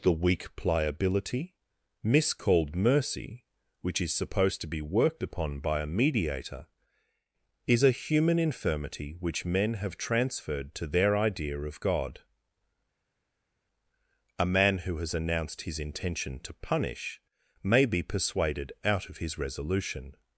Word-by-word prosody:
The 90 - +6
weak 90 +1 0
pliability, 95 - 0 0.5
miscalled 105 - +3
mercy, 125 +2 +1 0.4
which 90 +1 -1
is 85 - 0
supposed 95 -1 +1
to - - -5
be 80 0 -4
worked 110 - +2
upon 75 -4 -4
by 75 +1 0
a 75 - -5
mediator, 80 - 0 1.0
is 120 +1 +5
a 130 -2 +7
human 160 +2 +3
infirmity 75 - -2
which 85 -2 -3
men 100 +6 +1
have 100 -3 -6
transferred 100 - -1
to 85 - -5
their 95 +6 +4
idea 90 -9 -1
of 75 +1 -8
God. - - -1 2.2
A - - +3
man 95 +1 +5
who 90 -2 -5
has 85 -2 -3
announced 80 -1 -2
his 80 -1 -5
intention 75 -3 -4
to - - -11
punish - - -3 0.4
may 120 +8 +6
be 90 -9 0
persuaded 75 -3 -1
out 105 -2 +1
of - - -13
his 80 -1 -5
resolution. 70 -4 -4
90 Hz, 130 wpm, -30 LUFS, 75-110 Hz, 2.2 s, a